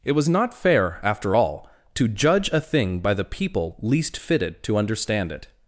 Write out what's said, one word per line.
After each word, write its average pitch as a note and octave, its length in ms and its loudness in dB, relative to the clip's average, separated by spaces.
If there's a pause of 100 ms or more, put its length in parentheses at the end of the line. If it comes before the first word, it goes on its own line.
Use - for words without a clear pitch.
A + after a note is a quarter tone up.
It C#3+ 100 -2
was D3 140 2
not G#3 260 2
fair, G2 500 2
after G#2 340 0
all, A2 340 0 (260)
to B2 120 2
judge D3+ 440 2
a D#3 100 2
thing F#2 400 0
by G2+ 120 0
the G2 120 -2
people E2+ 560 -4
least C#3+ 360 -2
fitted - 460 -4
to G#2+ 140 -2
understand G#2 560 -2
it. - 160 -14 (180)